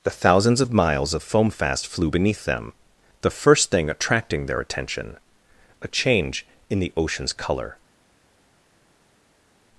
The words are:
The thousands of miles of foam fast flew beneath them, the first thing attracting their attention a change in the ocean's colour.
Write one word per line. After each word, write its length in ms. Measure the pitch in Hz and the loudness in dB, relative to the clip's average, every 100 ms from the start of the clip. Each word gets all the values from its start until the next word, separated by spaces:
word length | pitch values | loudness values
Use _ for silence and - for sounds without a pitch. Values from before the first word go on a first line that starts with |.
The 60 | 95 | -4
thousands 520 | - 101 92 117 120 | 2 4 6 4 2
of 120 | 131 | 2
miles 420 | 107 82 71 73 | 2 2 0 -2
of 80 | 80 | -4
foam 280 | - 107 110 | 0 2 2
fast 360 | - 73 64 | 0 -2 -2
flew 240 | - - 80 | -6 -2 0
beneath 380 | 85 101 104 - | 2 0 0 -4
them, 280 | 62 55 _ _ _ _ _ | -4 -6 _ _ _ _ _
the 100 | 85 | -2
first 400 | - 147 143 - | 2 4 4 4
thing 180 | 95 76 | 0 0
attracting 560 | - - 117 - 73 67 | -4 -2 -2 -2 -6 -4
their 160 | 62 | -6
attention 580 | - - 65 - 55 - _ _ _ _ _ _ | -6 -8 -8 -8 -10 -16 _ _ _ _ _ _
a 60 | - | -6
change 580 | - 135 113 69 - - _ _ | -2 2 2 0 -6 -12 _ _
in 100 | 101 | -2
the 120 | 87 - | 0 -2
ocean's 340 | 80 - 67 | -2 -4 -6
colour. 460 | - - 69 53 - _ _ _ _ _ _ _ _ _ _ _ _ _ _ _ _ _ _ _ | -6 -4 -4 -4 -14 _ _ _ _ _ _ _ _ _ _ _ _ _ _ _ _ _ _ _